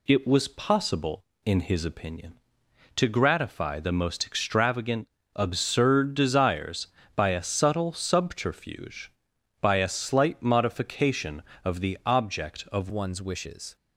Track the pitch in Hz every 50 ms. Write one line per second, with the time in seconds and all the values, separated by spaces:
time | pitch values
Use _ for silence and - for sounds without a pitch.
0 | _ - 139 135 - 127 135 139 - - - - - - 208 208 - - - 82
1 | 78 80 78 - _ _ _ _ _ 107 98 92 85 - 95 82 80 82 - -
2 | - 80 82 82 82 80 - _ _ _ _ _ _ _ _ _ _ _ _ -
3 | 131 117 107 120 127 143 160 170 139 104 - - 85 73 73 78 78 90 90 87
4 | 87 85 - - - - - - - - - 110 113 123 123 123 110 120 117 113
5 | 110 _ _ _ _ _ _ - 101 90 87 - - - - 123 120 131 135 139
6 | 139 143 139 143 139 127 123 139 135 120 85 78 76 80 85 - - _ _ _
7 | - _ _ - 104 98 90 87 87 - - - 151 147 147 165 170 170 160 -
8 | - - - 175 180 175 - - - 87 - - - - - - - - - -
9 | - - _ _ _ _ _ _ _ _ _ _ - 101 98 95 95 92 - -
10 | - - 131 135 139 165 165 _ - 120 120 120 117 113 - - 120 - - -
11 | 147 143 127 - - 80 73 76 - - - - _ 92 87 90 95 95 92 -
12 | _ 117 123 127 113 101 - - 78 76 - - - - - 101 92 92 104 104
13 | 101 95 92 90 98 95 92 - - 82 - - - - - _ _ _ _